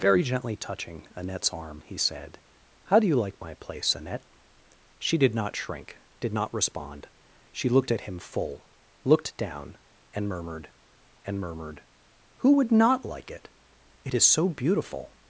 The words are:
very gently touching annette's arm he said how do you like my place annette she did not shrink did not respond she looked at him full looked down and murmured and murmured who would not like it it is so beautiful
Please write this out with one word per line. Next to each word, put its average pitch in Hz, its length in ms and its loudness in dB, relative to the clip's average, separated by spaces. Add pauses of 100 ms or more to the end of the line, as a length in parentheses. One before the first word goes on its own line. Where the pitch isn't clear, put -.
very 190 220 6
gently 123 320 -2
touching 87 600 -10
annette's 92 380 -2
arm 78 320 -10
he 98 100 -12
said 73 440 -4 (460)
how 196 120 6
do 220 80 6
you 165 100 4
like 104 240 0
my 82 140 -10
place - 400 -4
annette 87 300 -6 (720)
she - 180 0
did 131 200 4
not 107 200 -2
shrink - 440 -8 (200)
did 107 140 -4
not 107 180 0
respond 73 560 -6 (440)
she - 180 -2
looked 131 220 4
at 113 100 0
him 92 160 -8
full 80 480 -6 (380)
looked - 340 2
down 73 400 -8 (340)
and 104 160 -4
murmured 85 420 -6 (540)
and 101 160 -6
murmured 80 440 -8 (580)
who 285 180 6
would 240 120 2
not 240 360 6
like 71 260 -10
it - 160 -12 (560)
it 127 100 -4
is 120 120 4
so 175 240 4
beautiful 135 640 -2 (160)